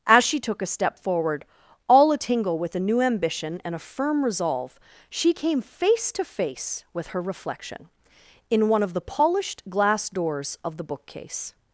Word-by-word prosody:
As 225 Hz, +3 st, +10 dB
she 295 Hz, +5 st, +2 dB
took 215 Hz, -5 st, -5 dB
a 190 Hz, -, -2 dB
step -, -, -1 dB
forward, 160 Hz, -6 st, -2 dB, 0.4 s
all 275 Hz, +5 st, +9 dB
a 300 Hz, -, +2 dB
tingle 225 Hz, -10 st, 0 dB
with 170 Hz, +2 st, -5 dB
a -, -, -1 dB
new 215 Hz, +6 st, +2 dB
ambition 175 Hz, -8 st, -1 dB
and 170 Hz, -1 st, -5 dB
a -, -, -8 dB
firm 290 Hz, -, -1 dB
resolve, 165 Hz, -, -2 dB, 0.3 s
she 335 Hz, +1 st, +3 dB
came 315 Hz, -4 st, 0 dB
face 450 Hz, -, +1 dB
to 380 Hz, -, -3 dB
face -, -, -5 dB
with 170 Hz, -1 st, -6 dB
her 180 Hz, -, -4 dB
reflection 190 Hz, +1 st, -8 dB, 0.6 s
in 220 Hz, -1 st, +4 dB
one 220 Hz, -1 st, +4 dB
of 190 Hz, -3 st, -4 dB
the 180 Hz, -, -2 dB
polished 345 Hz, -, 0 dB
glass 205 Hz, +2 st, +2 dB
doors 155 Hz, -6 st, -4 dB
of 165 Hz, -2 st, -6 dB
the 170 Hz, -, -7 dB
bookcase. 145 Hz, -3 st, -9 dB
205 Hz, 180 wpm, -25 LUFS, 170-265 Hz, 0.6 s, As